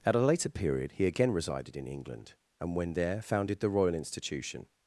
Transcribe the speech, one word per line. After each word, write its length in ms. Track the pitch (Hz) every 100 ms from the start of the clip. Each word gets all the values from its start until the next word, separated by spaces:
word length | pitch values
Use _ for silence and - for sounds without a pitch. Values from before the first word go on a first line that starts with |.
At 120 | -
a 100 | 117
later 240 | 131 175 -
period 440 | - 87 67 67
he 140 | - 92
again 260 | 80 127
resided 440 | 92 80 67 64 71
in 100 | 65
England, 480 | 69 65 57 50 _ _ _
and 160 | 85 85
when 180 | 85
there 260 | 82 87 104
founded 420 | - 104 101 104
the 80 | 107
Royal 260 | 98 92 82
Institution. 720 | 71 - - 71 - 65 - _